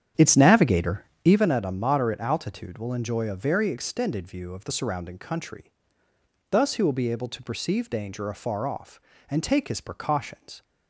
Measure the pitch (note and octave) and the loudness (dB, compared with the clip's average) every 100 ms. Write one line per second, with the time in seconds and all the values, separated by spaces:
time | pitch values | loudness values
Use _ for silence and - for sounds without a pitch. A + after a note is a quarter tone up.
0 | _ - D#3 C#3 C#3 A3+ C3 F2 F2 G#2 | _ 4 6 8 8 8 6 4 2 -4
1 | - _ E3 G3+ G3+ B2+ F#2+ F#2 A#2+ C#3+ | -8 _ 4 6 4 2 -2 -4 0 2
2 | A#2 G#2 A2+ D#3 - - F2+ F#2+ A#2 B2 | 0 -2 -2 -2 -4 -10 -14 -10 -6 -6
3 | A2+ A#2 A2 F#2 C3+ F#3 G#3+ B2+ - - | -2 -2 -2 -4 -2 0 -2 -4 -8 -4
4 | A#3+ G#2+ F2 F2+ F2+ F#2 - - B2 F#2 | -4 -4 -8 -10 -10 -10 -8 -6 -4 -4
5 | F2 F2+ - E3 - - _ _ _ _ | -6 -12 -8 -8 -8 -16 _ _ _ _
6 | _ _ _ _ _ G3+ C#4 - F3 C3 | _ _ _ _ _ 2 2 2 0 2
7 | A#2+ A#2 B2 - - A2+ - G#3+ A#3 A2 | -2 -2 -6 -10 -8 -6 -2 -2 -2 -6
8 | G2+ G2 G#2 G2+ A#2+ G#2 C3 A2+ - - | -6 -6 -8 -6 -6 -4 -4 -6 -12 -20
9 | _ _ _ D3 - C#4+ - - - - | _ _ _ -4 0 0 0 -8 -8 -8
10 | - D3 - - - - _ _ | -2 -2 -4 -18 -20 -20 _ _